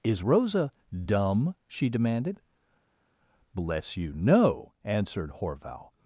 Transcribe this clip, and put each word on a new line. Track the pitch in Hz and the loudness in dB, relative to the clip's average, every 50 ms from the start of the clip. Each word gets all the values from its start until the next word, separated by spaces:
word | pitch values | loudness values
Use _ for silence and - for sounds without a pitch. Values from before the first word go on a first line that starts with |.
| - | 2
"Is | 110 110 90 | 0 0 2
Rosa | 87 110 156 220 254 220 202 196 156 135 _ _ _ _ 101 90 90 | 2 4 4 4 4 2 0 0 -2 -2 _ _ _ _ -8 -8 -2
dumb?" | 82 104 101 101 98 98 107 139 175 190 _ _ | 0 2 2 4 4 2 2 2 0 -4 _ _
she | _ - - 139 123 | _ -6 -2 -2 0
demanded. | 117 113 117 113 117 117 127 175 196 - _ _ _ _ _ _ _ _ _ _ _ _ _ _ _ _ _ _ _ _ _ _ _ | 0 0 0 0 0 -2 -2 -4 -8 -8 _ _ _ _ _ _ _ _ _ _ _ _ _ _ _ _ _ _ _ _ _ _ _
"Bless | 92 87 82 82 78 - - - | -6 -4 -2 -4 -4 -6 -6 -6
you, | 90 85 78 71 | -6 -6 -6 -4
no!" | 76 90 117 180 240 226 135 - - - - _ _ _ | 0 4 4 6 6 6 4 2 -2 -8 -18 _ _ _
answered | 104 104 107 101 - - 101 80 73 71 - | -2 0 0 0 -2 -4 -6 -6 -6 -6 -6
Horval. | 101 82 71 69 - 60 64 64 - - _ _ _ | -6 -6 -6 -6 -10 -12 -12 -14 -16 -20 _ _ _